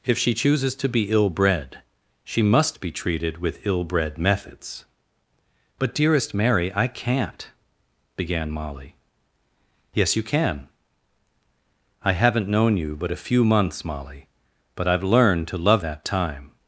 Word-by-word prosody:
If 120 -2 +1
she 120 0 +2
chooses 135 +2 +1
to 135 0 -2
be 110 -4 0
ill 105 -2 +4
bred, 90 -6 0 0.4
she 115 - -2
must 120 +10 +3
be 90 - -5
treated 80 +1 -3
with 85 +2 -5
ill 95 -3 0
bred 80 -3 -2
methods." 95 +4 -3 0.9
"But, 130 -3 -2
dearest 150 -3 +2
Mary, 100 -4 +2
I 100 +5 +2
can't" 125 +1 -4 0.6
began 85 -3 -3
Molly. 75 -3 -9 1.0
"Yes, - - +3
you 110 - -1
can. 110 - -1 1.3
I 95 - +3
haven't 115 +2 +2
known 105 +1 +3
you 75 -3 -4
but 85 +3 -5
a - - -2
few 125 +6 +1
months, 105 -8 +1
Molly, 70 -3 -10 0.5
but 90 - -4
I've 90 +1 +2
learned 95 -6 +4
to 95 - -5
love 100 +1 +4
that 75 -2 -7
time. 80 -8 -4
95 Hz, 150 wpm, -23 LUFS, 80-115 Hz, 1.3 s, ill